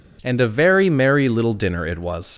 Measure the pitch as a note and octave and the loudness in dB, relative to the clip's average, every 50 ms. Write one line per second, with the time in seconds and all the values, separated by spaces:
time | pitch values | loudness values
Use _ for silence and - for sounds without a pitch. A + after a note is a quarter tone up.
0 | _ - - - - B2+ B2+ B2 B2+ A2+ G#2+ C3 D#3 F#3 F#3+ G3 G3 F#3 D#3 C3 | _ -20 -20 -12 -6 -4 0 0 0 0 2 2 2 4 4 4 2 2 2 2
1 | C3 C3+ C#3+ D3 C#3 B2+ A2+ A2+ A#2 A#2 A2+ G2+ A2 F#2 F2 E2+ D#2+ D#2+ F2 E2+ | 2 2 2 2 2 2 0 0 0 0 0 -2 -2 -4 -2 -4 -4 -6 -6 -6
2 | E2+ F2 F2 E2+ E2+ - - | -8 -8 -8 -8 -10 -10 -12